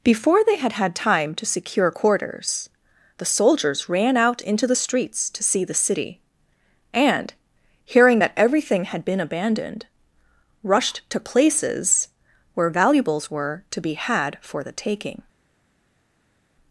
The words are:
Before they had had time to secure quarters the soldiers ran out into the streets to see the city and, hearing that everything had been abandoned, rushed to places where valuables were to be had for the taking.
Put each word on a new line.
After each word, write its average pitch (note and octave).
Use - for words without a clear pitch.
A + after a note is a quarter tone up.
Before D4+
they G#4+
had C4
had F#3+
time D#3
to -
secure F#3
quarters -
the -
soldiers G3+
ran A3
out A#3+
into G#3+
the B3
streets -
to -
see F#3
the D#3+
city -
and, -
hearing B3
that F#3
everything A3+
had E3+
been F#3+
abandoned, F#3+
rushed G#3
to -
places -
where E3+
valuables F3+
were D3+
to -
be D#3+
had D3
for D3
the B2+
taking. -